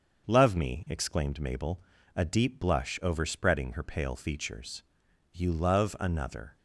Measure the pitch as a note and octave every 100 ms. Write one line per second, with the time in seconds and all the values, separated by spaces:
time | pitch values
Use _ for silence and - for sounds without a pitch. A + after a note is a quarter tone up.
0 | _ _ - A#2+ C3+ F2+ C#2 B1+ - -
1 | - E2+ C#2+ C#2 C#2 B1 C#2+ F2+ _ _
2 | _ - E2+ A2 B2+ - F2+ C#2+ C2 -
3 | F2+ D#2+ D#2 - F#2+ D2 C2 C2+ C#2 -
4 | C#2 C2+ - C#2+ - - - - _ _
5 | _ _ _ F2 F2 E2 F2 F#2+ G#2+ -
6 | F#2 D#2+ C2 A#1+ A1 _